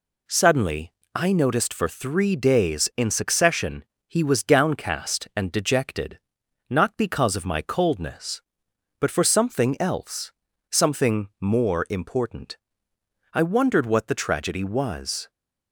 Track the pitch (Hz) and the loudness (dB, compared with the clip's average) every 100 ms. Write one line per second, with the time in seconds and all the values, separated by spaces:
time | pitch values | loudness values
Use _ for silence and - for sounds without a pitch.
0 | _ _ _ - 175 147 92 76 85 _ | _ _ _ 4 4 4 0 -2 -8 _
1 | _ 117 175 190 131 117 - - 85 - | _ -4 0 2 2 0 -4 -2 -4 -4
2 | 127 170 202 175 131 127 87 78 - - | -4 -2 0 2 4 4 2 0 -4 -2
3 | 113 - - - 170 - 85 71 - _ | -2 -2 -2 2 2 2 -6 -8 -16 _
4 | _ 170 147 131 - 139 156 147 - 73 | _ -2 2 0 4 4 4 0 -4 -6
5 | - - - - 95 107 98 127 131 - | -4 -6 -6 -6 -4 -4 0 -2 -2 -8
6 | 71 - _ _ _ _ _ 135 202 - | -8 -12 _ _ _ _ _ 0 0 0
7 | 208 - 120 92 87 78 - - 175 107 | -2 0 0 0 -4 -4 -4 0 0 0
8 | 76 - - - _ _ _ _ _ _ | -6 -10 -12 -12 _ _ _ _ _ _
9 | 143 - 170 208 240 - 123 147 180 95 | -2 2 2 2 2 0 0 0 -2 -4
10 | - - - _ _ _ _ - 160 139 | -6 -12 -12 _ _ _ _ 0 0 2
11 | 127 107 101 _ 98 113 113 85 - 95 | 2 2 -4 _ 0 2 2 0 -2 -4
12 | 82 127 117 69 - - _ _ _ _ | -4 -4 -4 -8 -14 -18 _ _ _ _
13 | _ _ _ - 165 220 269 190 120 110 | _ _ _ -2 0 2 2 2 2 0
14 | - 139 - 78 92 85 95 113 135 73 | 0 -6 -2 -2 -2 -4 -4 -4 -4 -6
15 | 65 - - _ _ _ _ | -6 -8 -10 _ _ _ _